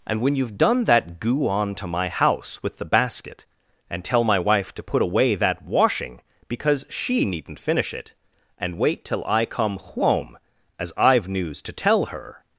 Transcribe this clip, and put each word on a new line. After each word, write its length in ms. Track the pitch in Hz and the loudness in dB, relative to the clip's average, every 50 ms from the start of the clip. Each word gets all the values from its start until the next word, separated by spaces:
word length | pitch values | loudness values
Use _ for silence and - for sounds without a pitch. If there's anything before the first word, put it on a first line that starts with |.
| _ | _
And 160 | - 107 107 | -4 -2 0
when 140 | 117 139 143 | 0 0 2
you've 220 | 135 131 117 104 | 0 -2 -2 2
done 280 | - 151 196 247 254 233 | 2 2 4 4 2 4
that 340 | 151 120 117 - 85 87 82 | 4 4 4 2 -2 -12 -4
goo 280 | - 113 127 147 147 | -2 0 0 2 0
on 280 | 104 98 104 107 101 101 | 0 2 0 0 -2 -2
to 120 | - 104 | -4 -6
my 220 | 87 85 87 92 87 | -4 -2 -2 -2 -4
house 520 | - - 147 147 101 - - - - - - | -2 0 0 0 0 -2 -6 -12 -10 -6 -6
with 140 | 101 _ | -6 _
the 80 | - - | -6 -2
basket, 600 | 80 - 113 127 120 - - - - - - - _ _ _ _ _ _ _ _ _ | 2 2 2 2 0 -6 -10 -12 -14 -16 -18 -20 _ _ _ _ _ _ _ _ _
and 140 | 85 87 82 | -8 -8 -4
tell 200 | - 131 120 120 | 0 2 2 4
my 160 | 110 101 95 | 4 4 4
wife 340 | 87 104 107 101 95 - - | 4 4 2 2 0 -4 -10
to 80 | - | -12
put 200 | - - - 127 | -8 -2 0 0
away 320 | 107 90 90 110 131 127 104 | 2 2 2 2 2 2 2
that 280 | 87 107 92 87 - | 2 0 0 0 -2
washing, 580 | 80 85 101 147 214 220 - - - 64 62 - _ _ _ _ _ _ | -6 -2 2 2 2 2 2 -4 -8 -10 -12 -18 _ _ _ _ _ _
because 380 | 120 - - 151 147 135 139 _ | -8 -2 2 0 0 0 -2 _
she 360 | - - - - 247 240 135 | -8 -8 -4 -2 0 0 2
needn't 340 | 101 90 82 - - 78 - | 0 -2 -4 -6 -10 -14 -6
finish 340 | - - 170 156 - - | -2 0 0 0 0 -2
it, 220 | - 64 - - _ _ _ _ _ _ _ _ _ _ | -6 -10 -12 -14 _ _ _ _ _ _ _ _ _ _
and 200 | - 90 87 85 | -6 -6 -2 0
wait 260 | 117 151 175 - _ | 0 0 0 -2 _
till 200 | - 123 98 - | -4 -4 -4 -2
I 200 | - 104 110 117 | 0 0 0 0
come 320 | - - - 113 104 101 95 | -2 -2 -2 0 0 0 -4
hwome, 580 | - - - 240 202 156 110 80 - - 58 - _ _ _ _ _ _ _ - | -8 -12 -4 0 2 2 2 2 0 -6 -16 -20 _ _ _ _ _ _ _ -8
as 140 | 87 90 - | -8 -6 -2
I've 320 | 104 110 131 131 120 90 95 | 2 4 4 4 4 2 0
news 320 | 95 95 90 80 71 - | -2 -2 -2 -2 -6 -8
to 100 | _ - | _ -10
tell 340 | 90 - - 196 226 202 135 | -10 -2 2 2 2 2 2
her." 380 | - - 71 53 57 - - _ _ _ | -2 -6 -12 -12 -12 -18 -18 _ _ _